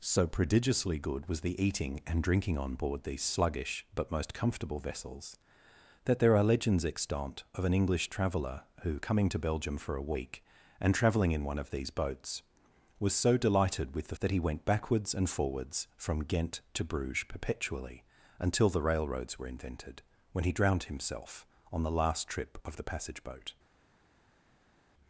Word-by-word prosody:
So - - +4
prodigiously 110 -7 +3
good 70 +2 -5
was 80 -3 -2
the 90 +3 -2
eating 85 -8 0
and 85 0 +1
drinking 90 -2 +2
on 70 -2 -4
board 70 +2 -3
these 70 0 -6
sluggish - - 0
but - - -3
most - - -3
comfortable 110 -10 -2
vessels, 70 0 -9 0.7
that 125 - +4
there 115 -2 +8
are 100 - +7
legends 110 -5 +4
extant 70 -3 -3
of 95 - -2
an 90 - +3
English 90 -3 +3
traveller, 95 -3 -2 0.2
who, 80 -4 -2
coming 100 +5 +2
to - - -1
Belgium 80 -2 -2
for - - -5
a 70 - -4
week, 70 -3 -5 0.4
and 95 +1 +4
travelling 110 -7 +5
in 75 -2 -2
one 70 0 -3
of 70 - -7
these 70 -2 -5
boats, 65 0 -3 0.6
was 100 -2 +2
so 120 +5 +6
delighted 100 -6 +3
with - - -5
the - - -7
that 95 - 0
he 95 -2 +2
went 75 -2 -2
backwards 105 0 +2
and 95 -2 +1
forwards 65 -2 -2
from 75 -3 -3
Ghent 85 +1 -1
to - - 0
Bruges 65 -2 -2
perpetually 65 -1 -5 0.4
until 90 +5 +5
the 90 -3 +1
railroads 75 -6 -1
were 65 - -7
invented, 65 0 -12 0.3
when 90 - -1
he 90 - +3
drowned 95 -3 +3
himself 70 -3 -7 0.2
on 80 - -1
the 80 - -1
last 80 -1 +1
trip - - -6
of - - -9
the - - -9
passage - - -7
boat. - - -10
85 Hz, 170 wpm, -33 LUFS, 70-95 Hz, 0.7 s, there